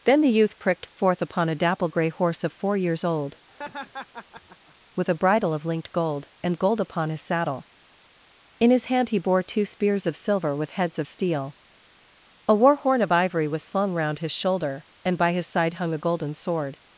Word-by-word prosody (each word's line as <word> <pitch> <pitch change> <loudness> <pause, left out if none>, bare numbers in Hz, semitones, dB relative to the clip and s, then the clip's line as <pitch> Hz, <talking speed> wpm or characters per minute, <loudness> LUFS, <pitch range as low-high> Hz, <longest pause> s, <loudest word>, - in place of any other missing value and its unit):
Then 275 +5 +6
the 285 -4 +5
youth 215 -1 +3
pricked 180 -2 -1
forth 185 -2 0
upon 175 0 -1
a 160 - -1
dapple 175 +3 +1
grey 160 0 0
horse 170 0 -1
of 170 - -1
four 200 +5 -2
years 175 -4 -1
old, 155 -5 -2 1.6
with 180 0 -2
a 180 - +2
bridle 185 0 +3
of 155 +1 -6
linked 165 -1 -4
gold, 155 -5 -2 0.2
and 175 -1 -1
gold 200 +5 +2
upon 165 -4 -3
his 155 -2 -5
saddle. 170 -7 -3 0.9
In 235 +1 +7
his 250 -2 +4
hand 250 -2 +1
he 215 - +2
bore 185 +1 +2
two 210 +2 -1
spears 200 -2 0
of 165 -3 -1
silver 190 -10 -1
with 150 -1 -5
heads 175 -4 -2
of 150 - -2
steel; 145 -5 -3 0.9
a 215 - +8
war 265 +7 +7
horn 265 -4 +2
of 195 -4 +2
ivory 170 -3 +2
was 155 +1 -3
slung 195 -1 -1
round 150 -3 -2
his 160 -2 -2
shoulder, 155 -7 -1 0.2
and 180 -1 +1
by 170 0 +3
his 175 -1 -2
side 170 -2 0
hung 170 -2 -3
a 155 +1 -6
golden 165 -3 -2
sword. 155 -4 -4
175 Hz, 200 wpm, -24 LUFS, 160-195 Hz, 1.6 s, a